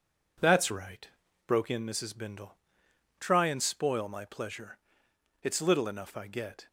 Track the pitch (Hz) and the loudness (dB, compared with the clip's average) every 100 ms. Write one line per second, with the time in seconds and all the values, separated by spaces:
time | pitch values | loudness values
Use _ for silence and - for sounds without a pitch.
0 | _ _ _ _ 156 180 - 98 95 92 | _ _ _ _ 6 6 4 -4 -8 -16
1 | - _ _ _ - 117 - 120 113 107 | -20 _ _ _ 2 2 2 -4 -4 -6
2 | 113 107 107 101 101 _ _ _ _ _ | -8 -10 -10 -10 -16 _ _ _ _ _
3 | _ _ - 180 170 135 - - 147 123 | _ _ 2 4 4 0 -2 0 0 0
4 | 104 101 101 - 107 - 101 - _ _ | -2 -8 -12 -8 -8 -8 -14 -18 _ _
5 | _ _ _ _ 135 - 160 165 107 101 | _ _ _ _ -4 0 4 4 2 -6
6 | 95 110 98 117 107 - - | -10 -12 -8 -6 -8 -10 -20